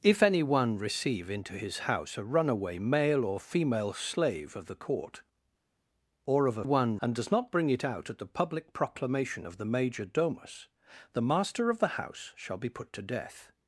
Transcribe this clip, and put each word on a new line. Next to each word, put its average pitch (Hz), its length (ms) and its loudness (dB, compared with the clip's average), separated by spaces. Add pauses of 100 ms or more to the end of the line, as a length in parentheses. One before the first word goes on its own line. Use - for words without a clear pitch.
If 208 200 8
any 190 180 6
one 131 380 4
receive 104 500 -2
into 101 240 -6
his 101 260 -6
house - 380 -2
a 110 60 -6
runaway 110 560 2
male 147 440 2
or 98 160 -2
female 113 540 0
slave 98 600 -2
of 95 100 -10
the 92 100 -10
court, - 460 -6 (1040)
or 139 200 4
of 113 120 0
a 110 80 -4
one, 127 420 2
and 120 120 0
does 117 160 -4
not 247 200 2
bring 170 180 2
it 131 160 2
out 110 240 -6
at 110 80 -8
the 101 160 -12
public 160 400 -2
proclamation 135 720 -2
of 87 140 -12
the 107 80 -6
major 120 400 0
domus, - 600 -2 (440)
the 120 80 0
master 185 480 2
of 226 120 0
the - 200 0
house - 340 -12
shall - 220 -8
be 117 140 -4
put - 240 -12
to 104 80 -10
death. 104 500 -8 (140)